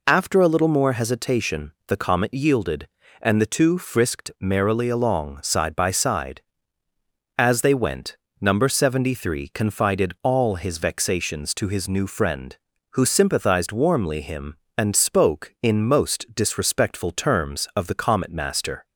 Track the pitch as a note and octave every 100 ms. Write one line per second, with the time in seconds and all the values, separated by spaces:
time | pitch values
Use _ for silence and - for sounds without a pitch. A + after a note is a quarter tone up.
0 | - D#3+ - F#3+ F3 D#3+ D#3+ D3 C3+ A#2
1 | A2+ B2 - B2 - D2+ D2 _ - G2
2 | - F2+ G#2 C3+ D3+ C3 E2+ D2 - _
3 | _ - A2+ G#2+ A2 - D#3+ F3+ - A#2
4 | A#2+ - - - F#2+ F#2+ G2+ A2+ A#2+ A#2+
5 | A#2+ F2 D2 C#2 - F#2+ D#2+ D#2 F2+ F#2
6 | C3+ F#2+ C2+ C#2 _ _ _ _ _ _
7 | _ _ _ - B2 A#2+ C#3 C#3 G2 C2
8 | - - _ _ G2+ G2 C3+ - C#3+ C3
9 | B2+ B2+ - D2 C#2+ - G#2+ - G#2 G2
10 | F#2 - C3 C3 A#2+ F2+ F2+ E2 E2+ -
11 | - F2+ - D#2 D2 - G2+ G2+ F#2 F#2+
12 | G2 - G2 C#2 C2 - _ _ _ -
13 | C3 - G3+ C#3+ G#2+ F2+ F2 G#2 E3 D#3
14 | E2+ D2+ C#2+ D2+ C#2+ - _ - G#2+ -
15 | - G3 B2+ D2 - _ A#2 G#2+ A2 C#3+
16 | F2+ - - - G#2 - - - A2 -
17 | F2+ - D#3 G#2+ C#2+ - - - F2 G2
18 | - G#2+ D#2+ E2+ C#2 - - C2 _